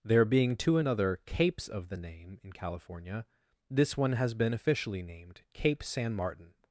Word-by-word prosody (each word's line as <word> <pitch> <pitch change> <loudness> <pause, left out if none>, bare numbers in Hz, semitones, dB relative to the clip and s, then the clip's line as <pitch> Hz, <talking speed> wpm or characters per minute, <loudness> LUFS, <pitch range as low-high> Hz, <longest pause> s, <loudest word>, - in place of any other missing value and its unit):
There 115 +1 +6
being 125 +1 +4
two 165 +7 +4
another 110 - +2
capes 170 +1 +1
of 95 -5 -9
the 95 - -7
name 85 +2 -13
in 95 -1 -16
California, 90 +4 -9 0.4
this 140 +2 +2
one 135 -2 +2
has 125 -1 0
been 115 0 +1
officially 115 -6 -1
named 85 0 -16
Cape 150 -1 +1
San 115 -4 -3
Martin. 90 -3 -6
110 Hz, 170 wpm, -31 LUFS, 90-130 Hz, 0.4 s, There